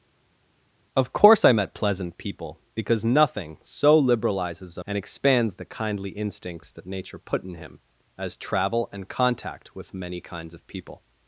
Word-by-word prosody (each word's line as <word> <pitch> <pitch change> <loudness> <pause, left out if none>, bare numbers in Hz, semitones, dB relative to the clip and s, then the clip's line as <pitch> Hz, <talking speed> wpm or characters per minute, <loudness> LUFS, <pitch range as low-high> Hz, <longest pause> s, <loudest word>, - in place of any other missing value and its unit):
Of 130 -1 +1
course 210 0 +8
I - - +9
met 105 -4 0
pleasant 95 -5 -3
people, - - -9 0.2
because 115 0 -1
nothing 115 - +2
so 150 +2 +4
liberalizes 95 - -1
a 90 - -7
and 100 - -5
expands 115 +1 +1
the - - -12
kindly 100 -3 -5
instincts 95 -5 -8
that - - -16
nature 95 0 -8
put - - -4
in 90 -1 -10
him 80 -2 -15 0.4
as - - -7
travel 115 +5 -1
and 100 -1 -11
contact 125 -1 -2
with - - -13
many 90 -1 -7
kinds 85 -1 -11
of 85 - -19
people. 95 -2 -12
100 Hz, 160 wpm, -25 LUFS, 90-115 Hz, 0.4 s, I